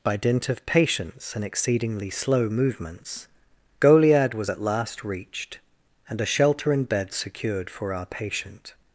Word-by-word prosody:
By 105 - 0
dint 120 +4 0
of 130 - -4
patience 145 - 0
and 105 - -4
exceedingly 115 -2 -2
slow 125 +3 0
movements, 110 -8 -4 0.5
Goliad 145 -4 +7
was 110 -2 -4
at - - -4
last 105 +1 -3
reached, 95 -3 -8 0.5
and 110 +1 -5
a - - -1
shelter 145 +3 +3
and 135 -3 0
bed 100 -3 -2
secured 100 -1 -5
for 100 -2 -7
our 90 -1 -6
patient. 105 0 -8
110 Hz, 150 wpm, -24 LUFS, 100-130 Hz, 0.5 s, Goliad